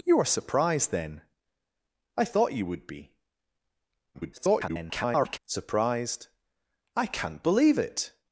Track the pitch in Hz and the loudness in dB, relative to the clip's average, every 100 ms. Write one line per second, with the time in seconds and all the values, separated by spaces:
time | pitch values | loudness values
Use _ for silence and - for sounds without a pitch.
0 | - 330 151 - - 131 170 156 - 90 | 6 4 4 0 2 2 4 2 0 -2
1 | 78 78 _ _ _ _ _ _ _ _ | -4 -10 _ _ _ _ _ _ _ _
2 | _ - 220 - 185 120 90 87 - 73 | _ -4 0 2 2 0 -4 -6 -8 -16
3 | 73 _ _ _ _ _ _ _ _ _ | -16 _ _ _ _ _ _ _ _ _
4 | _ - 78 - 185 208 85 85 82 - | _ -14 -12 -4 0 2 0 -6 -6 -4
5 | 120 - - - - 98 - 107 117 120 | 0 0 0 -4 -8 -10 -2 0 0 -2
6 | 120 - - _ _ _ _ _ _ - | -4 -10 -14 _ _ _ _ _ _ -4
7 | 247 - 92 76 160 208 302 220 90 - | -4 -4 -8 -2 2 4 4 4 -2 -6
8 | - _ _ | -10 _ _